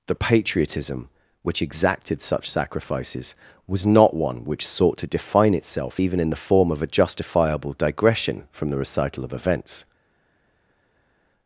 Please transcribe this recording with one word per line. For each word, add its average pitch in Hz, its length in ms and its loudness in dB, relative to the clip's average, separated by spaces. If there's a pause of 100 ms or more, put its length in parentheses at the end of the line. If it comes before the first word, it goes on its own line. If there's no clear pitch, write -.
The 78 80 -2
patriotism 73 920 -2 (340)
which - 180 -4
exacted 80 600 -2
such - 280 -4
sacrifices 67 840 -6 (320)
was 92 180 -4
not 107 280 8
one 65 320 -4
which 73 220 -4
sought - 320 2
to 80 80 -6
define 101 460 2
itself 76 480 -4
even 92 200 0
in 80 120 0
the 80 60 -4
form 95 340 4
of 76 100 -4
a 80 60 -2
justifiable 78 840 0
digression 76 760 0
from 76 200 -6
the 69 80 -2
recital 69 460 -4
of 65 100 -10
events. - 520 -4 (1600)